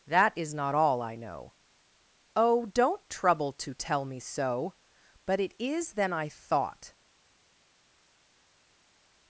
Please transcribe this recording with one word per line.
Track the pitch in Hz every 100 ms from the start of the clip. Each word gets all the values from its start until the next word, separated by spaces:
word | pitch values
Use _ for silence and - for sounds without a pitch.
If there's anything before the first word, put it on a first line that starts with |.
| -
That | 170 190
is | - 156
not | 151 139
all, | 147 156 123
I | 113 113
know | 110 80 60 _ _ _ _ _ _ _ _ -
oh! | 233 233 233
don't | 240 262 403 _
trouble | - 180 160 143
to | - -
tell | 131 - 143
me | 135 127
so! | - - 131 123 175 - _ _ _ _ -
but | 190
it | 190 -
is | 247 320 330
than | 214 190
I | 170 151
thought. | - - 147 98 - - _ _ _ _ _ _ _ _ _ _ _ _ _ _ _ _ _ _ _ _ _ _ _